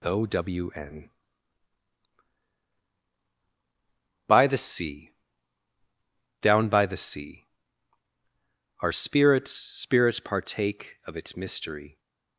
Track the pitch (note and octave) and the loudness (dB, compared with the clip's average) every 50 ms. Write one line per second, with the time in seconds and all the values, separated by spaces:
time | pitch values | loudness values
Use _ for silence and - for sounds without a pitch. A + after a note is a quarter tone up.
0 | - F2 F#2 G#2 A2+ G2+ G#2 F#2 E2+ F#2+ F2+ F2+ F2 - - E2 D2+ D2 D2+ D2+ | -2 0 0 0 0 0 -2 -2 -2 -2 -4 -4 -6 -6 -8 -10 -12 -12 -12 -16
1 | D2 - _ _ _ _ _ _ _ _ _ _ _ _ _ _ _ _ _ _ | -16 -18 _ _ _ _ _ _ _ _ _ _ _ _ _ _ _ _ _ _
2 | _ _ _ _ _ _ _ _ _ _ _ _ _ _ _ _ _ _ _ _ | _ _ _ _ _ _ _ _ _ _ _ _ _ _ _ _ _ _ _ _
3 | _ _ _ _ _ _ _ _ _ _ _ _ _ _ _ _ _ _ _ _ | _ _ _ _ _ _ _ _ _ _ _ _ _ _ _ _ _ _ _ _
4 | _ _ _ _ _ - G#2 A#2 C3+ C3+ C3+ B2 - - - - F2+ D#2 C#2+ D2 | _ _ _ _ _ 6 8 8 8 6 2 -2 -4 -6 -6 -6 -6 -8 -8 -10
5 | - _ _ _ _ _ _ _ _ _ _ _ _ _ _ _ _ _ _ _ | -18 _ _ _ _ _ _ _ _ _ _ _ _ _ _ _ _ _ _ _
6 | _ _ _ _ _ _ _ _ - G#2+ G#2 A2 A2 G#2+ G#2 G#2 G2+ F#2+ G2 - | _ _ _ _ _ _ _ _ 4 4 4 4 4 4 4 2 2 2 -2 -8
7 | - - - D2+ D2 D2 D#2 - _ _ _ _ _ _ _ _ _ _ _ _ | -8 -8 -8 -10 -12 -14 -16 -20 _ _ _ _ _ _ _ _ _ _ _ _
8 | _ _ _ _ _ _ _ _ _ _ _ _ _ _ _ _ - E2+ E2+ - | _ _ _ _ _ _ _ _ _ _ _ _ _ _ _ _ -4 -2 -2 -2
9 | - - - C#3+ C#3+ C#3+ C#3 C3 - - - - - - - - - _ - B2 | -6 0 2 4 6 6 6 4 0 -4 -8 -8 -8 -8 -8 -10 -4 _ 2 4
10 | B2 A#2+ A2+ - _ - G#2 F#2+ - - - - G#2 G#2 G2+ - - - - _ | 4 4 0 -2 _ -4 -4 -4 -4 -6 -4 -2 -2 -2 -4 -6 -16 -20 -20 _
11 | _ - D#2 E2 - - - F2+ F#2+ F#2 - - - E2+ D2+ D2 D2 D2 C#2+ _ | _ -12 -12 -10 -10 -8 -8 -8 -8 -6 -6 -8 -8 -8 -10 -12 -12 -16 -20 _
12 | _ _ _ _ _ _ _ | _ _ _ _ _ _ _